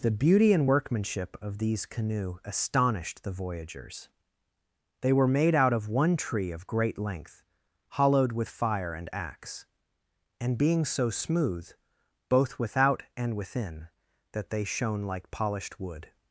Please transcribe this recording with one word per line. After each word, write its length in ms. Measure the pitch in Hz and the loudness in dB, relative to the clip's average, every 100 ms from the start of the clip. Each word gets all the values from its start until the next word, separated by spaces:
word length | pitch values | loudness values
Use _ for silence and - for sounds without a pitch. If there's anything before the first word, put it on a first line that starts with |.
The 80 | 117 | 0
beauty 420 | 107 143 202 220 | 2 4 6 6
and 160 | 180 | 6
workmanship 720 | 135 139 - 113 101 101 92 - | 4 2 2 -2 -2 -4 -6 -8
of 180 | 104 101 | -8 -2
these 260 | 110 110 | -2 -2
canoe 540 | - - 110 107 95 87 | -4 -4 -2 -2 -4 -6
astonished 800 | - - - 135 127 101 82 - | -8 -6 -2 2 2 0 -6 -8
the 80 | 101 | -8
voyagers. 760 | 92 92 85 80 69 58 - - _ _ _ _ _ _ _ _ _ | -6 -6 -6 -8 -14 -14 -18 -20 _ _ _ _ _ _ _ _ _
They 100 | 131 | 2
were 160 | 135 131 | 4 4
made 280 | 135 160 | 4 4
out 180 | 160 131 | 4 4
of 160 | 120 107 | 2 0
one 260 | 113 160 | 2 2
tree 380 | 170 - 113 90 | 2 -2 -2 -2
of 140 | 82 - | -6 -4
great 300 | 113 113 - | 0 0 -2
length, 460 | 104 85 73 - _ _ _ _ _ | -4 -6 -10 -20 _ _ _ _ _
hollowed 420 | - 139 139 127 | 2 4 4 2
with 180 | 117 113 | 0 -6
fire 460 | - 113 104 87 | -2 -2 0 -4
and 160 | 82 87 | -6 -6
axe; 540 | 98 82 - - - - _ _ _ _ _ _ _ | -6 -8 -10 -16 -16 -18 _ _ _ _ _ _ _
and 160 | 120 | -4
being 300 | 120 151 170 | 2 2 2
so 240 | 156 - 120 | 0 0 0
smooth, 600 | - - 170 135 87 85 - _ _ _ _ _ | -2 -2 0 0 -2 -10 -20 _ _ _ _ _
both 300 | 127 139 - | 2 2 -2
without 460 | 117 135 135 135 - - | -4 2 2 2 -6 -6
and 180 | 120 | -4
within, 520 | 104 95 127 98 80 80 _ _ _ _ | -4 -4 -4 -6 -8 -14 _ _ _ _
that 180 | 110 101 | -10 -4
they 120 | 107 | -4
shone 420 | 101 - 117 107 | -4 -4 -2 -2
like 260 | 101 92 - | -4 -6 -8
polished 480 | - 107 101 - - | -6 -4 -4 -8 -10
wood. 300 | 92 80 80 _ _ | -10 -10 -14 _ _